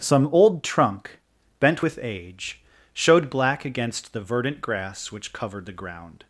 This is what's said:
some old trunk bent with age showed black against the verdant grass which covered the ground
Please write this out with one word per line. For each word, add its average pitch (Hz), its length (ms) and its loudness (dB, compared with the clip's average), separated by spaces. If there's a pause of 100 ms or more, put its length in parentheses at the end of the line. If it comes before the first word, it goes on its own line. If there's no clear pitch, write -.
some 143 300 4
old 180 320 6
trunk - 560 -2 (400)
bent 160 260 4
with 160 180 -2
age 95 600 -10 (320)
showed 165 360 6
black 131 360 0
against 123 480 -6
the 110 80 -6
verdant 123 400 -4
grass 98 500 -6
which 104 220 -14
covered 98 340 -10
the 98 80 -14
ground 87 580 -14